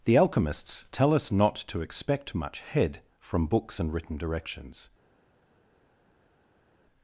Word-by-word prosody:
The - - +7
alchemists 75 -1 +3
tell 140 +4 +4
us 150 - +3
not 105 +1 +4
to 85 - -4
expect 140 - 0
much 80 -6 -6
head - - -1 0.2
from 85 -3 -2
books 115 +4 0
and 80 -1 -3
written 80 -2 -6
directions. 80 +1 -7
85 Hz, 120 wpm, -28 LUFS, 80-115 Hz, 0.2 s, The